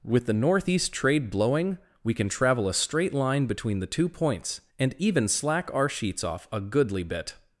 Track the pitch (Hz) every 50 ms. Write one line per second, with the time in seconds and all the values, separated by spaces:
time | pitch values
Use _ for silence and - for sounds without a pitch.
0 | - - 113 123 120 - 107 107 120 160 190 196 185 - 180 175 - - - -
1 | - 135 147 151 135 101 95 98 104 117 135 156 175 190 190 180 - _ _ _
2 | - 117 113 - 104 101 - - 131 127 131 120 101 95 92 - - - - 160
3 | 180 - - 139 135 131 135 143 139 113 107 - - 110 101 95 92 92 - 156
4 | 170 175 - - 170 151 113 85 - - - - _ _ _ - 131 135 131 -
5 | 175 220 185 143 110 101 - - - 147 156 175 175 - - 131 139 139 - -
6 | 120 98 90 - - 87 80 85 - _ - 104 98 101 117 143 139 101 98 95
7 | 87 82 85 82 80 - - - _ _ _ _